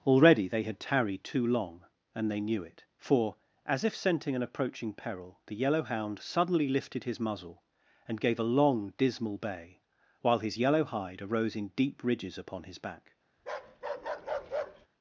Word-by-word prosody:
Already 135 - +9
they 110 +3 -1
had 110 -2 -7
tarried 120 -9 0
too 130 -5 -1
long, 95 -8 -1 0.3
and 110 -1 -1
they 105 0 -2
knew 105 -2 -1
it. 85 - -19
For, 115 -8 +2 0.3
as 135 +4 0
if 225 - +1
scenting 160 -7 0
an 125 - 0
approaching 120 -4 -4
peril, 90 -6 -10
the 105 - -9
yellow 140 +7 +2
hound 105 -5 -4
suddenly 175 -3 +2
lifted 135 -1 -2
his 120 -3 -5
muzzle 95 -7 -5 0.5
and 110 -2 -5
gave 120 -2 +2
a 115 +1 +1
long, 125 -9 +4
dismal 115 -5 0
bay 90 -5 -8 0.4
while 120 0 +5
his 110 0 -4
yellow 145 +6 +5
hide 95 -7 -7
arose 110 +2 -1
in 105 -2 -5
deep 135 0 0
ridges 115 -7 -2
upon - - -10
his - - -14
back. - - -12
115 Hz, 165 wpm, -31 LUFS, 105-135 Hz, 0.5 s, Already